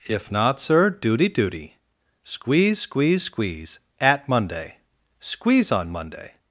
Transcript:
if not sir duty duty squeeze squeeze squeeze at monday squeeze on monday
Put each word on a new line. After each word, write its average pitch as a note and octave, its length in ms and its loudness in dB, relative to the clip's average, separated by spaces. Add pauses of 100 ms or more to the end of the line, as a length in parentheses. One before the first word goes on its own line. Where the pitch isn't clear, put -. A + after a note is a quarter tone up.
if G#2+ 240 -4
not A2+ 280 2
sir E3+ 300 4
duty C3 400 0
duty F2 480 -2 (460)
squeeze F#3+ 560 0
squeeze D#3+ 440 0
squeeze E2 560 -6 (200)
at C#3+ 280 2
monday F2+ 500 -2 (420)
squeeze - 520 0
on F2 200 0
monday E2 420 -10 (160)